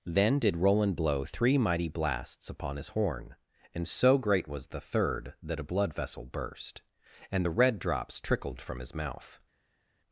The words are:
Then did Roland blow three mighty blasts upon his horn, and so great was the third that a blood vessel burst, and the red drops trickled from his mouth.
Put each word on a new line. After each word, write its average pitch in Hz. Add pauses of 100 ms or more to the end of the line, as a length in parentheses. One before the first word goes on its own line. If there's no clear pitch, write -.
Then 101
did 101
Roland 98
blow 71
three 131
mighty 85
blasts 73
upon 71
his 71
horn, 69 (380)
and 85
so 131
great 104
was 71
the 71
third 67
that 76
a 76
blood 90
vessel 65
burst, - (480)
and 92
the 85
red 113
drops 69
trickled 71
from -
his 64
mouth. - (720)